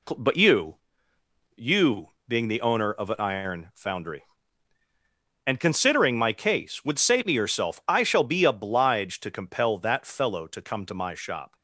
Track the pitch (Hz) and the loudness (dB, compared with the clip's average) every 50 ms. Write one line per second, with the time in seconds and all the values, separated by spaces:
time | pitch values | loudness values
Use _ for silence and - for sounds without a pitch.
0 | _ - - - 113 131 - 165 202 214 139 98 80 78 - _ _ _ _ _ | _ -8 -8 0 0 0 4 6 6 8 6 6 4 -4 -12 _ _ _ _ _
1 | _ _ _ _ _ _ _ _ _ _ _ - 117 127 180 208 180 143 107 95 | _ _ _ _ _ _ _ _ _ _ _ -10 -2 0 2 4 4 2 2 -2
2 | 80 - _ _ _ - 117 117 117 110 107 113 117 117 117 113 107 104 107 - | -6 -16 _ _ _ -2 -2 0 0 0 -2 0 0 0 0 2 0 -2 -2 -4
3 | 104 98 107 - 107 98 98 98 95 95 90 85 82 90 _ - - 101 95 90 | -4 -4 -4 -2 -2 -2 -2 -4 -4 -6 -6 -8 -10 -16 _ -8 -6 -6 -6 -6
4 | 82 82 78 67 _ _ _ _ _ _ _ _ _ _ _ _ _ _ _ _ | -6 -8 -12 -12 _ _ _ _ _ _ _ _ _ _ _ _ _ _ _ _
5 | _ _ _ _ _ _ _ _ _ 135 131 131 - 165 151 - - 262 302 285 | _ _ _ _ _ _ _ _ _ -4 -4 0 0 0 0 4 2 2 4 4
6 | 185 131 120 113 117 113 107 - - - 202 127 - - - - _ 147 147 139 | 4 4 4 2 0 0 0 0 -2 0 0 0 -4 -8 -14 -6 _ -4 -2 0
7 | - - 240 - - 202 151 117 104 95 - - 95 85 - - _ - 175 226 | 2 2 2 2 2 0 0 0 0 -2 -2 -2 -2 -4 -4 -6 _ 0 2 2
8 | 240 - - 196 139 120 160 185 175 147 120 98 104 101 113 123 131 131 120 107 | 2 4 2 2 2 2 0 2 2 2 2 0 -6 0 2 4 4 4 2 2
9 | 98 90 - - - 107 - - 95 90 - - 120 117 107 92 87 110 123 139 | -2 -4 -8 -10 -10 -10 -8 -8 -10 -8 -2 0 0 0 0 0 0 -2 -2 -2
10 | - - - - 139 120 98 85 80 78 - - 87 - 113 104 95 - 101 92 | -4 -12 -4 -2 -2 -2 -2 -4 -8 -8 -12 -14 -8 -8 -8 -8 -6 -8 -6 -6
11 | 90 90 82 - - - 87 78 67 _ _ _ | -6 -6 -6 -8 -8 -8 -8 -8 -8 _ _ _